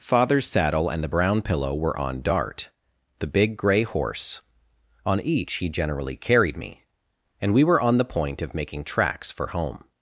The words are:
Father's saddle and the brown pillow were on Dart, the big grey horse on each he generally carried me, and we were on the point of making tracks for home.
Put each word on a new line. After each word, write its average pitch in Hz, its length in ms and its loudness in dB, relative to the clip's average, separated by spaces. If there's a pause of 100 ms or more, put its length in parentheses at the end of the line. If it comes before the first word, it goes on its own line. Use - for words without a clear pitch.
Father's 127 460 2
saddle 80 420 2
and 78 140 -2
the 73 60 -4
brown 90 340 2
pillow 69 340 0
were 78 240 0
on 65 220 -4
Dart, 78 480 -2 (500)
the 80 80 -2
big 104 300 2
grey 101 260 2
horse - 560 -4 (680)
on 98 140 2
each 123 360 -2
he 90 120 -4
generally 73 480 -4
carried 107 400 2
me, 87 300 -12 (560)
and 101 100 0
we 131 120 6
were 165 180 4
on 120 160 4
the 127 60 4
point 76 400 -2
of 73 100 -8
making 73 300 -6
tracks - 480 -2
for - 160 -8
home. 78 400 -6 (140)